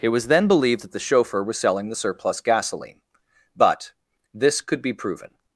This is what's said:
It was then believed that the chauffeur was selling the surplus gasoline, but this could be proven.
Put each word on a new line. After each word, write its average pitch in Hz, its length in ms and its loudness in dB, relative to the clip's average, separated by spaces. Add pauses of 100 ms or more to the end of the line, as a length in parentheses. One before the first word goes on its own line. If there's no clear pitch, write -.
It 113 80 0
was 117 180 -2
then 170 200 4
believed 131 340 2
that 98 100 -18
the 101 80 -8
chauffeur 117 440 0
was 110 160 -6
selling 101 320 0
the 110 60 -8
surplus 98 460 -4
gasoline, 101 600 -2 (560)
but - 360 2 (400)
this 131 280 0
could 135 220 -4
be 127 100 -4
proven. - 380 -8 (240)